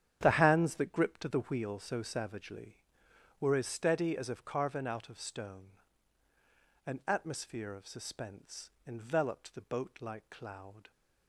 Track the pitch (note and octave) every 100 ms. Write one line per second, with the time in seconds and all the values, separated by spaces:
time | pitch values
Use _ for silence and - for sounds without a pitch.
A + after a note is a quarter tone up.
0 | _ _ D3 D3 D#3+ D#3+ E3 - C#3+ -
1 | E3 - C#3 C3+ - C3 G#2+ G2+ - A#2+
2 | A2 A#2+ G#2+ G#2 - G#2 - _ _ _
3 | _ - _ _ C#3+ C#3 B2 - E3+ E3
4 | E3+ D3+ A#2+ A#2 - C#3+ C#3+ C#3+ C3 A2+
5 | - A2+ - - G#2 F#2+ F#2+ F#2+ _ _
6 | _ _ _ _ _ _ _ _ - C3
7 | - G3 - - - A#2 G#2 G2 - B2
8 | - - A2 G2+ - - - _ - A#2
9 | A2+ D#3+ C3+ - - - - A#2+ C3 -
10 | A2+ G#2+ _ - A2 F#2+ G2 G#2 - _
11 | _ _